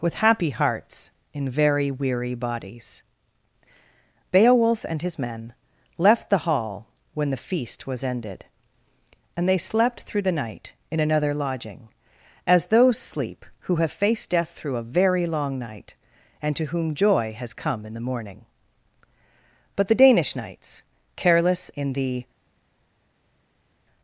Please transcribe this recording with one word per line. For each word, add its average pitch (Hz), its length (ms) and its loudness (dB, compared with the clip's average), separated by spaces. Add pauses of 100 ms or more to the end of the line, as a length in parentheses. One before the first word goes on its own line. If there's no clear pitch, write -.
With 170 140 -2
happy 214 340 2
hearts 120 640 -4 (200)
in 143 160 -4
very 143 440 2
weary 123 420 -2
bodies, 120 680 -8 (1300)
Beowulf 233 580 4
and 156 140 -4
his 175 160 -4
men 117 340 -6 (460)
left 202 320 4
the 185 80 4
hall 113 480 -2 (260)
when 147 160 -2
the 135 80 -2
feast - 480 -6
was 131 180 -4
ended, 117 420 -6 (920)
and 180 100 0
they 185 120 2
slept 233 420 0
through - 220 -4
the 185 80 0
night 120 420 -6 (160)
in 160 100 -2
another 151 360 2
lodging 123 540 -6 (580)
as 180 200 4
those 240 300 4
sleep - 480 -4 (200)
who 180 100 0
have 160 160 0
faced - 400 0
death 170 240 0
through 135 220 -4
a 117 60 -4
very 175 440 2
long 143 320 -2
night, 110 340 -10 (480)
and 151 140 -2
to 160 100 -2
whom 160 300 -2
joy 135 420 2
has 117 160 -6
come 113 320 -4
in 110 80 -10
the 113 80 -8
morning. 117 440 -6 (1300)
But 196 120 0
the 220 80 4
Danish 233 400 6
knights, - 460 -8 (340)
careless 170 600 2
in 139 180 -4
the 127 320 -4 (1800)